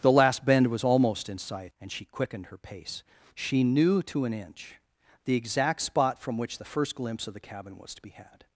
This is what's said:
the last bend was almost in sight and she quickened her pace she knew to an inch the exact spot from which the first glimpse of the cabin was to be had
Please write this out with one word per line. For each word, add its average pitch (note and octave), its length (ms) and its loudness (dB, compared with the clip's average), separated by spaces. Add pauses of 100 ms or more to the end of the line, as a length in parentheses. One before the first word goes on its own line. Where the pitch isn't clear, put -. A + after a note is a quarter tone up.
the C3+ 100 8
last C3+ 340 6
bend C3 220 6
was A2+ 160 -2
almost B2 460 2
in G2 80 -8
sight F#2+ 420 -10
and F#2+ 120 -12
she - 140 -10
quickened A2 420 -6
her F#2+ 100 -16
pace - 460 -14 (320)
she - 280 0
knew D#3 400 4
to C#3 220 -4
an A2+ 80 -4
inch - 420 -14 (500)
the B2+ 100 2
exact C3+ 460 0
spot C3 380 0
from A#2 180 -6
which A#2 200 -6
the - 80 -14
first - 300 -4
glimpse A#2 320 -8
of G#2+ 60 -12
the G#2 60 -14
cabin G2 380 -14
was - 180 -18
to - 60 -20
be G#2 80 -18
had - 360 -20 (100)